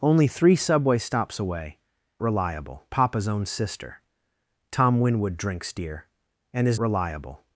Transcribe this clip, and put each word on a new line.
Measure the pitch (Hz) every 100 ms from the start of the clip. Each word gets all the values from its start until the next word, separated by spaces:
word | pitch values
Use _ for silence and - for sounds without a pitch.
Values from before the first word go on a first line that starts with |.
Only | 143 160
three | 143 - 175
subway | 185 - 151 135 120
stops | - 120 107 -
away, | 95 85 78 - _ _ _ _
reliable | 113 104 87 78 67 67 _
Papa's | - 127 113 101
own | 104 98
sister. | - 107 - 58 - _ _ _ _ _ _ _
"Tom | - 127 120
Winwood | 123 113 101 85
drinks, | 101 87 -
dear, | - 82 76 _ _ _ _ _
and | 123 123
is | 113
reliable. | 113 101 87 78 67 69 _